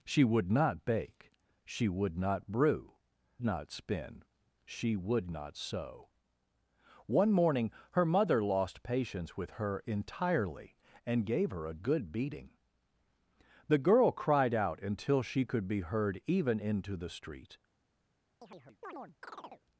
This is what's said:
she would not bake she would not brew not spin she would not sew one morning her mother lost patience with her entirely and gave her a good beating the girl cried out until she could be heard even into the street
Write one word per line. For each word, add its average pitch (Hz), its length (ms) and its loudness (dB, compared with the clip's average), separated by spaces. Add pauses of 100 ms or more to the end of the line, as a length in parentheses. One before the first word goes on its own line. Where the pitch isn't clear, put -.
she - 180 6
would 110 280 4
not 123 340 2
bake - 460 -2 (320)
she - 240 0
would 92 300 0
not 95 300 -2
brew 117 460 0 (480)
not 90 280 -2
spin - 540 -8 (400)
she 113 320 -2
would 95 340 -2
not 73 260 -8
sew - 520 -10 (960)
one 190 260 4
morning 156 380 4 (220)
her 180 140 2
mother 160 360 4
lost 95 400 0
patience 120 540 -4
with 87 160 -6
her 101 280 -4
entirely 107 960 -4 (300)
and 120 200 0
gave 147 240 0
her 82 160 -6
a 80 80 -6
good 98 380 -2
beating 107 440 -6 (1120)
the 151 100 4
girl 185 340 6
cried 135 420 2
out 98 280 0
until 104 400 0
she 131 220 0
could 110 240 -2
be 101 140 0
heard 98 440 -2
even 143 340 2
into 101 360 -2
the 85 140 -8
street - 480 -14 (2250)